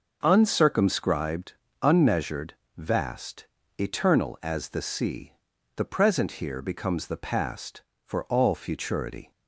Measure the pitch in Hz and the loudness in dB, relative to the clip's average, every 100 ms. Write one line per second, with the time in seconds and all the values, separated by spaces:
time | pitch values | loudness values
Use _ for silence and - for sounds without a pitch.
0 | _ _ 151 202 214 - 151 - 98 - | _ _ 4 6 6 4 4 4 2 2
1 | - 76 78 85 - _ _ _ 139 175 | 0 0 0 -4 -8 _ _ _ 4 6
2 | 139 87 76 73 78 _ _ - 80 110 | 6 4 0 -6 -8 _ _ -12 -2 -2
3 | 69 60 - - _ _ _ - 101 - | -2 -10 -16 -18 _ _ _ -6 -6 0
4 | 190 147 69 50 82 80 - 82 - - | 2 2 2 -6 -6 -6 -4 -8 -6 -4
5 | 110 60 - _ _ _ _ - 104 - | -4 -6 -14 _ _ _ _ -8 -6 2
6 | 214 180 92 - 78 65 69 87 95 85 | 2 2 -2 -4 -6 -6 -6 -6 -4 -4
7 | - 82 - 113 69 57 - - _ _ | -4 -8 -4 -4 -4 -8 -14 -18 _ _
8 | _ 123 - 123 123 85 - 78 - 85 | _ -6 -2 0 2 0 -6 -8 -4 -4
9 | 58 57 - _ | -4 -10 -16 _